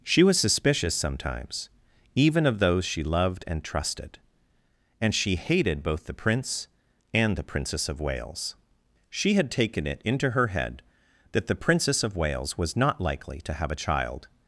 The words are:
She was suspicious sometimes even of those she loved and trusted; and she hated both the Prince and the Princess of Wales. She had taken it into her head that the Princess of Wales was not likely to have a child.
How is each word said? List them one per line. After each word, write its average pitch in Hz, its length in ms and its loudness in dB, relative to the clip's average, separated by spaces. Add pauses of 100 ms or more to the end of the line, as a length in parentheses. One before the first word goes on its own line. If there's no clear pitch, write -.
She - 200 6
was 190 160 6
suspicious 113 580 2
sometimes 67 720 -6 (460)
even 156 300 4
of 117 140 2
those 90 260 4
she - 180 -4
loved 87 440 0
and 82 160 -4
trusted; - 560 -6 (800)
and 110 140 2
she 95 220 0
hated 90 480 0
both 80 220 -2
the - 80 -10
Prince - 540 -2 (460)
and 110 240 4
the - 60 -6
Princess - 460 -4
of 73 120 -6
Wales. 67 540 -6 (540)
She - 260 2
had 160 160 2
taken 104 360 0
it 71 160 -6
into 131 280 0
her 120 160 0
head 64 340 -4 (500)
that 110 160 0
the 101 80 2
Princess - 480 2
of 104 120 -4
Wales 71 420 -2
was 82 180 -2
not 131 240 0
likely 69 420 -4
to - 120 -6
have 76 180 -4
a - 40 -2
child. 67 520 -2 (200)